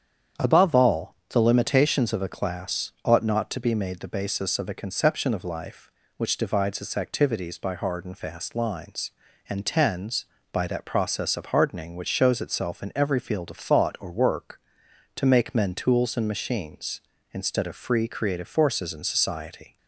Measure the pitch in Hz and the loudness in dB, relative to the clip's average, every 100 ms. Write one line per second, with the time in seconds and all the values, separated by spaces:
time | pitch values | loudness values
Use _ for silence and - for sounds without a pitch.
0 | _ _ _ - 123 156 185 127 127 80 | _ _ _ -2 4 6 6 6 6 4
1 | 87 _ _ 123 113 123 117 135 147 - | -4 _ _ 4 6 6 6 4 4 2
2 | 117 95 95 - 92 90 92 - - _ | 0 0 -4 -2 -4 -4 -6 -8 -8 _
3 | - 117 110 107 - 127 120 110 95 92 | 4 4 6 0 0 -2 0 0 -2 -4
4 | 92 101 101 - 95 - 98 98 95 - | -6 -4 -4 -4 -4 -4 -4 -6 -6 0
5 | 151 - 131 101 90 82 90 - _ _ | 0 2 -2 -2 -2 -6 -8 -12 _ _
6 | _ _ 120 - 107 101 101 - 101 - | _ _ -4 -2 0 2 0 -2 -6 -6
7 | 90 - 139 104 87 - 95 92 101 87 | -6 0 0 0 -6 -6 -6 -2 -4 -4
8 | 92 90 87 82 - 120 117 87 87 - | -8 -10 -10 -10 -8 -4 -4 -4 -10 -10
9 | - _ _ _ _ 98 - 170 131 90 | -10 _ _ _ _ -6 -2 2 2 0
10 | 101 - - _ _ 95 90 92 - 107 | -6 -6 -8 _ _ -2 -2 -4 -2 0
11 | 92 - 87 - - 143 156 87 82 87 | 0 -2 -4 -4 -2 0 2 -2 -8 -8
12 | 87 - 127 123 - - 90 - - - | -6 2 2 2 -4 -4 -4 -4 -8 -2
13 | 147 131 - 101 85 85 - 139 85 - | 0 0 -2 -4 -4 -12 2 4 4 -2
14 | 90 87 123 78 _ - _ _ _ _ | -8 0 2 2 _ -20 _ _ _ _
15 | _ - 135 127 - 117 98 90 - 120 | _ 0 4 4 4 0 0 0 2 2
16 | 123 - 107 104 - 117 78 80 - - | 2 -2 -2 -4 -4 -6 -6 -12 -12 -12
17 | _ _ _ 95 - - 87 - - 117 | _ _ _ -8 -4 -4 -4 -8 0 0
18 | 113 - 104 87 87 - 147 - 85 80 | 0 -2 -2 -2 -2 2 2 2 -6 -6
19 | - - - 80 78 - - _ | -4 -2 -2 -4 -8 -14 -20 _